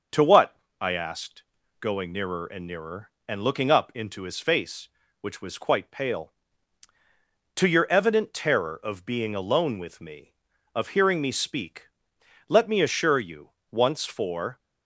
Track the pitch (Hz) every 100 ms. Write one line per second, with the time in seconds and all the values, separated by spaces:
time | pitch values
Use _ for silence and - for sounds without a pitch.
0 | _ - 151 196 104 _ _ _ 95 87
1 | 82 - - - _ _ _ _ 110 98
2 | 90 95 95 87 85 98 87 85 80 90
3 | 107 _ - 101 113 139 131 151 - 120
4 | 107 - 90 - - 160 85 - - _
5 | _ _ 104 - 92 - - 120 87 -
6 | 135 92 80 _ _ _ _ _ - _
7 | _ _ _ _ _ - 185 165 - 185
8 | 208 220 208 - 156 123 80 80 107 98
9 | 90 120 110 101 95 143 165 104 85 -
10 | 82 76 65 _ _ _ _ 113 110 196
11 | 190 175 135 120 - 143 85 - - _
12 | _ _ _ _ _ 233 208 214 151 -
13 | 165 139 92 76 73 _ _ 107 127 156
14 | - - 95 85 98 131 _ _